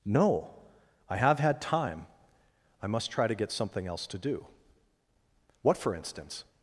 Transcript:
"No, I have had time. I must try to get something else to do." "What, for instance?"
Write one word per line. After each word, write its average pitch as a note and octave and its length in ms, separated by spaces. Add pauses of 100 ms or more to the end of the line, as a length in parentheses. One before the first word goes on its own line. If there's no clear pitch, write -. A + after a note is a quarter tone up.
"No, A#2+ 440 (600)
I F#2 80
have C3 240
had D3 220
time. F2+ 460 (720)
I G2 60
must A2+ 240
try A#2+ 160
to A2+ 80
get G2+ 160
something G2 360
else F2 200
to F#2+ 120
do." C3+ 280 (1160)
"What, E3+ 140
for G2+ 180
instance?" - 500 (180)